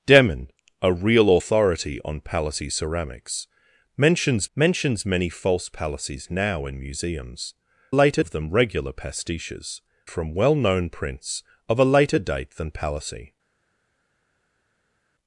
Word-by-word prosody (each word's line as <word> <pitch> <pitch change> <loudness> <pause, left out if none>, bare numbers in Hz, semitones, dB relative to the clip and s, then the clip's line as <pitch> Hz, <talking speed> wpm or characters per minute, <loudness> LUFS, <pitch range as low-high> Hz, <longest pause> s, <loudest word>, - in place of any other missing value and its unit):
Demmin, 125 - +8 0.3
a 95 - +4
real 105 +2 +6
authority 110 +5 +1
on 75 -1 -7
Palissy 75 -1 -4
ceramics, 85 +2 -4 0.5
mentions 140 - +3
mentions 150 - +2
many 90 -2 0
false 90 +2 -2
Palissys - - -8
now 95 -5 -2
in 65 -1 -9
museums, 70 -2 -8 0.3
later 145 +3 +5
of 160 - +1
them 80 0 -6
regular 95 - +1
pastiches, 85 +4 -8 0.3
from 80 -1 -7
well 135 +10 +4
known 95 - +1
prints 70 -3 -7 0.3
of 115 - +1
a 135 - +8
later 140 +3 +5
date 65 - -5
than 80 -3 -7
Palissy. 75 -1 -8
90 Hz, 120 wpm, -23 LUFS, 75-130 Hz, 0.5 s, Demmin